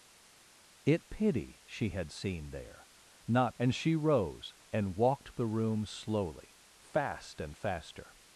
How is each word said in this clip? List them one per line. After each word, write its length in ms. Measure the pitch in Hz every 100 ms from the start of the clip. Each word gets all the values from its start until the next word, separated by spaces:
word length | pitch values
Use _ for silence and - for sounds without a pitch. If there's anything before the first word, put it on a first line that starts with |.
| - - - - - - - - -
It 220 | 165 -
pity 520 | - 214 131 65 - -
she 240 | - 110
had 220 | 92 78
seen 400 | - 104 87 73
there, 340 | 69 58 - - - - - -
not; 320 | 120 120 -
and 160 | 123
she 220 | - 160 160
rose 580 | 156 139 85 60 - - -
and 240 | 110 98 90
walked 400 | 123 135 - -
the 100 | 117
room 380 | 110 110 110 104
slowly, 680 | - - 107 90 73 - - - -
fast 640 | - 156 135 82 - -
and 160 | 80 76
faster. 580 | 107 85 - - - - -